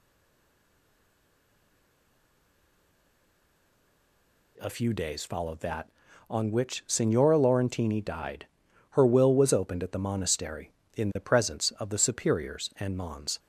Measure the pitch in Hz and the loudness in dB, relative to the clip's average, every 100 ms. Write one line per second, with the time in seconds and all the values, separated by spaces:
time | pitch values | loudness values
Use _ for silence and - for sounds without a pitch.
0 | _ _ _ _ _ _ _ _ _ _ | _ _ _ _ _ _ _ _ _ _
1 | _ _ _ _ _ _ _ _ _ _ | _ _ _ _ _ _ _ _ _ _
2 | _ _ _ _ _ _ _ _ _ _ | _ _ _ _ _ _ _ _ _ _
3 | _ _ _ _ _ _ _ _ _ _ | _ _ _ _ _ _ _ _ _ _
4 | _ _ _ _ _ - 98 - 117 101 | _ _ _ _ _ -10 -10 -2 -2 -2
5 | 80 71 - 87 82 80 87 80 - _ | -4 -6 -8 -6 -6 -6 -6 -8 -10 _
6 | _ - _ 113 110 113 127 - - - | _ -20 _ -4 0 -2 -4 -8 -6 0
7 | 113 113 147 160 127 127 123 - 113 107 | 2 4 4 6 4 4 0 0 -2 -2
8 | 98 78 71 69 - _ _ _ _ - | -4 -8 -8 -10 -18 _ _ _ _ 4
9 | 127 123 131 131 139 113 95 90 92 92 | 6 8 6 6 4 2 0 -6 -6 -4
10 | 98 98 90 - 78 78 - _ _ - | -4 -2 -2 -2 -4 -10 -14 _ _ -4
11 | 104 98 - 123 110 - - - 104 104 | -4 -4 2 2 2 -4 -6 -6 -6 0
12 | - - 170 98 69 - - - 98 92 | 0 0 0 0 -4 -10 -12 -8 -6 -6
13 | 87 69 71 - | -8 -10 -10 -10